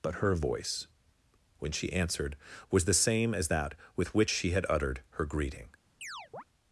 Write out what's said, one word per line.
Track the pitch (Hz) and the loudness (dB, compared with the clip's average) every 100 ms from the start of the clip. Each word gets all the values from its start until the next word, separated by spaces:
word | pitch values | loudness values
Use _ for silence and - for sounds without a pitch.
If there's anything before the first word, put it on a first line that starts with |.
But | 78 | -4
her | 82 104 | 0 2
voice | 87 69 58 - - - _ _ _ _ _ _ _ | 2 0 -2 -4 -8 -10 _ _ _ _ _ _ _
when | 78 | -6
she | 76 - | -4 -2
answered | 92 87 - 73 - - - - | -2 0 -2 -4 -6 -14 -20 2
was | 92 | 2
the | 85 | 4
same | 90 - 113 117 | 4 4 4 2
as | 90 85 | 0 0
that | 80 73 - - | 0 -2 -8 -10
with | - 87 | -4 0
which | 104 110 | 4 4
she | - 90 | 2 0
had | 92 - | 0 2
uttered | 76 71 64 - | 0 0 -4 -8
her | - | -4
greeting. | 76 78 69 64 55 - _ _ - - 679 - - _ _ | -2 0 -2 -6 -18 -20 _ _ -16 -16 -14 -16 -16 _ _